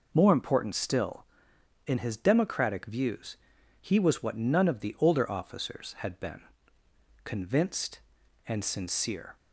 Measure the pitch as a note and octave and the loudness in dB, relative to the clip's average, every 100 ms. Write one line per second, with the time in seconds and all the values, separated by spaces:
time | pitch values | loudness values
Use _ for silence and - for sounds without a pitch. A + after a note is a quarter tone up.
0 | _ D#3 G3+ D3 - C3 A2+ - - C3 | _ 4 6 6 4 0 0 -6 -2 0
1 | F#2 - - _ _ _ _ _ - A#2+ | 0 -6 -18 _ _ _ _ _ -4 -2
2 | A#2+ G#2+ F#3 A#3 A3+ - A#2 G2 - A2+ | -2 2 4 4 2 0 -2 -2 -6 -4
3 | C3 - - - _ _ _ _ - G#3 | -4 -4 -12 -18 _ _ _ _ 0 4
4 | F3 - A2+ A2 A#2 D#3+ F#3+ A#2 G#2+ - | 4 2 -4 -2 0 4 2 0 -6 2
5 | D#3+ D3 A#2 G2 - F#2+ - - - - | 4 4 0 -4 -6 -10 -10 -12 -16 -8
6 | G2 F#2 - - - _ _ _ _ _ | -8 -6 -10 -10 -18 _ _ _ _ _
7 | _ - - G#2+ F#2 C3+ F#3 - - - | _ -18 -8 -6 0 0 0 -4 -10 -12
8 | _ _ _ _ - A2 - - F2+ - | _ _ _ _ -6 -4 -4 -6 -6 -4
9 | - F#2 - - _ | -4 -6 -10 -20 _